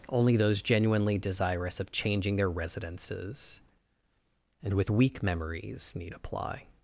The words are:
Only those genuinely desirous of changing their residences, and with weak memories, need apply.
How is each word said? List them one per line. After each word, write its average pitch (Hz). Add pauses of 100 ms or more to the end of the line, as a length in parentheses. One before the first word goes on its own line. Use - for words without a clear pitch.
Only 120
those 104
genuinely 107
desirous 90
of -
changing 101
their 98
residences, 87 (1000)
and 98
with 98
weak 127
memories, 82
need 87
apply. - (200)